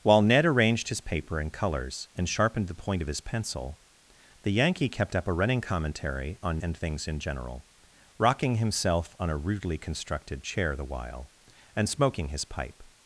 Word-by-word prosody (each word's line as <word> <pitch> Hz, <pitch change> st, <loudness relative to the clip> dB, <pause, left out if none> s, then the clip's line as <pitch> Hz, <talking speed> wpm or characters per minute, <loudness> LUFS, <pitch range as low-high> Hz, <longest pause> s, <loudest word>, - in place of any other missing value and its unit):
While 105 Hz, 0 st, +9 dB
Ned 130 Hz, +10 st, +8 dB
arranged 115 Hz, -6 st, +5 dB
his 120 Hz, -, -1 dB
paper 80 Hz, 0 st, -4 dB
and 80 Hz, +1 st, -5 dB
colours, 65 Hz, +1 st, -3 dB
and 90 Hz, -, -1 dB
sharpened 105 Hz, +1 st, +2 dB
the 90 Hz, -, -8 dB
point 95 Hz, +1 st, -3 dB
of -, -, -8 dB
his 75 Hz, +2 st, -3 dB
pencil, 105 Hz, -, -5 dB, 0.6 s
the 105 Hz, -, 0 dB
Yankee 135 Hz, -, +4 dB
kept 100 Hz, -2 st, -2 dB
up 90 Hz, -, 0 dB
a 90 Hz, -, +1 dB
running 120 Hz, +9 st, +3 dB
commentary 75 Hz, -7 st, -4 dB
on 80 Hz, -2 st, -2 dB
and 85 Hz, -2 st, -4 dB
things 80 Hz, -2 st, -5 dB
in 75 Hz, -2 st, -3 dB
general, 65 Hz, -6 st, -7 dB, 0.5 s
rocking 125 Hz, +2 st, +4 dB
himself 90 Hz, -6 st, +1 dB
on 90 Hz, -3 st, -1 dB
a 75 Hz, -, -1 dB
rudely 90 Hz, 0 st, -3 dB
constructed 80 Hz, 0 st, -6 dB
chair 70 Hz, -, -1 dB
the 70 Hz, -, -7 dB
while, 60 Hz, -2 st, -10 dB, 0.4 s
and 105 Hz, -1 st, +2 dB
smoking 130 Hz, -, +1 dB
his 75 Hz, 0 st, -3 dB
pipe. -, -, -9 dB
85 Hz, 180 wpm, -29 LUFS, 75-110 Hz, 0.6 s, While